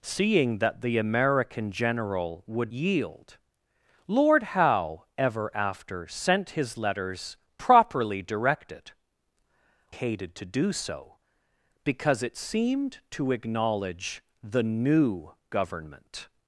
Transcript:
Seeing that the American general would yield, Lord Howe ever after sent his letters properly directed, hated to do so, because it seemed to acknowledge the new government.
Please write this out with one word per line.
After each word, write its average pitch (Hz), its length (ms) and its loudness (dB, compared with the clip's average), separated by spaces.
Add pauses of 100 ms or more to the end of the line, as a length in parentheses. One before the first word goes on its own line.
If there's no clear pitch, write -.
Seeing 165 560 2
that 107 240 0
the 120 160 0
American 117 720 0
general 98 760 -2
would 110 260 -4
yield, 127 680 -4 (720)
Lord 294 360 4
Howe 110 640 2 (140)
ever 113 360 0
after 98 520 -4
sent 190 440 0
his 127 260 -4
letters 98 600 -4 (200)
properly 120 640 4
directed, - 720 -2 (960)
hated 101 460 -6
to 104 100 -10
do 135 260 0
so, - 460 -8 (680)
because 139 380 2
it 123 160 -6
seemed 262 640 -2 (120)
to 131 200 -2
acknowledge 110 920 -2 (200)
the 113 220 0
new 113 680 0 (160)
government. 85 760 -6 (200)